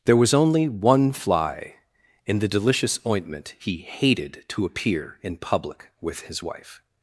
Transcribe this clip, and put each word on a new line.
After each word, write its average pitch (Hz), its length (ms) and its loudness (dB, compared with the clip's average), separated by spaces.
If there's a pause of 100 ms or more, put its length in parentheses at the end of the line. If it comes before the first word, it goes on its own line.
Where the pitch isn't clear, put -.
There 120 100 6
was 120 180 4
only 160 340 4
one 131 440 4
fly 80 640 -2 (500)
in 101 140 0
the 107 80 0
delicious 104 580 0
ointment 85 540 -4
he 95 180 -4
hated - 720 -2
to 104 160 -2
appear 82 560 -4
in 90 160 -8
public - 540 -4 (100)
with - 200 -8
his - 220 -10
wife. - 400 -12 (220)